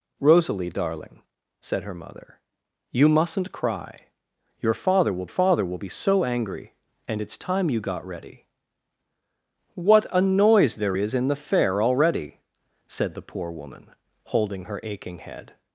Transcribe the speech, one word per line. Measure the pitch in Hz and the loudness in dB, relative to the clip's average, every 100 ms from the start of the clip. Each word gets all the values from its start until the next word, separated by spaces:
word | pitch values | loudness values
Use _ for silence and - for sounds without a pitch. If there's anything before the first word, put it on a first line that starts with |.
| _ _ | _ _
'Rosalie, | 139 175 160 98 90 | 6 6 4 -4 -4
darling,' | 98 85 82 - - _ _ _ _ | -2 -4 -4 -10 -20 _ _ _ _
said | - 98 | -4 -4
her | 95 | -4
mother, | 87 78 76 - _ _ _ _ _ _ | -10 -12 -14 -18 _ _ _ _ _ _
'you | 120 151 | 2 4
mustn't | 156 165 - 180 | 4 2 -2 -6
cry; | - 123 95 - - _ _ _ _ _ _ | -2 -2 -2 -10 -16 _ _ _ _ _ _
your | 110 | -2
father | 110 - 190 123 | 0 2 4 2
will | 90 | 0
father | 90 - 185 147 90 | -4 0 2 2 0
will | 90 | -4
be | 95 | -6
so | - - 196 | -4 0 0
angry, | 127 123 104 85 - _ _ _ - | 0 -2 -4 -6 -12 _ _ _ -6
and | 117 | -4
it's | 104 - | -4 -8
time | - 190 175 | -4 -2 0
you | 117 | -2
got | 104 90 | -4 -6
ready. | 85 85 69 - _ _ _ _ _ _ _ _ _ _ _ _ _ | -8 -12 -12 -20 _ _ _ _ _ _ _ _ _ _ _ _ _
What | - 175 214 - | -4 4 4 4
a | 185 | 2
noise | 190 190 208 220 135 | 2 4 6 6 4
there | - 101 | 2 -2
is | 95 104 | 0 0
in | 123 131 | 0 0
the | 143 | -2
fair | - 190 110 98 | 0 0 2 2
already!' | 113 127 160 110 73 _ _ _ _ _ _ | 0 2 2 0 -8 _ _ _ _ _ _
said | - 98 | -4 -4
the | 82 | -4
poor | - 101 85 | -10 -8 -6
woman, | 82 71 52 - _ _ _ | -8 -12 -14 -20 _ _ _
holding | - 117 104 98 | -2 0 0 -4
her | 90 101 | -8 -8
aching | 107 104 - 85 | -8 -8 -10 -12
head. | - 64 - _ _ | -12 -14 -16 _ _